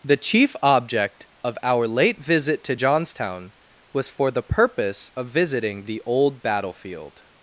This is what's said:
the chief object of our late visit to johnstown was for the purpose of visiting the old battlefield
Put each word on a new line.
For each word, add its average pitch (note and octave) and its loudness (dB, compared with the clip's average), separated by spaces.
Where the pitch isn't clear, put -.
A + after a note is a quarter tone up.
the C#3+ 4
chief C4 2
object A#2+ 2
of A#2 -4
our B2 2
late C#3+ 0
visit D3+ 0
to C3 -2
johnstown A#2 -2
was C3+ -2
for C3+ 0
the B2+ -2
purpose A#2 -2
of B2+ -8
visiting A#2+ 0
the A2 -6
old C3+ 2
battlefield F#2 -6